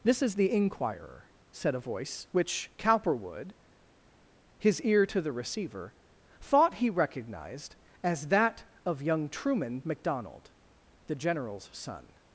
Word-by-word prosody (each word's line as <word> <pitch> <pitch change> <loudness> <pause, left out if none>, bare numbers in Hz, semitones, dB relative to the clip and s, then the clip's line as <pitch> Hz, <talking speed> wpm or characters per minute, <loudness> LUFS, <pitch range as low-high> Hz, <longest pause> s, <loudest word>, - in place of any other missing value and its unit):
"This 250 +4 +4
is 230 -7 +1
the 195 -1 +4
Inquirer," 205 -2 -1 0.3
said 150 -6 -1
a 125 0 -7
voice 135 +4 -6
which 180 -2 0
Cowperwood, 225 - +1 1.0
his 215 -3 +3
ear 210 -3 +6
to 195 -1 -1
the 155 -2 -3
receiver, 125 - -6 0.5
thought 305 +4 +6
he 245 -1 +2
recognized 135 - -4 0.3
as 170 -4 -1
that 220 +5 +4 0.2
of 170 -6 -2
young 155 -1 0
Truman 160 - -2
MacDonald, 155 -4 -5 0.6
the 155 - -3
General's 135 - -3
son. - - -11
175 Hz, 125 wpm, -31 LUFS, 140-215 Hz, 1.0 s, ear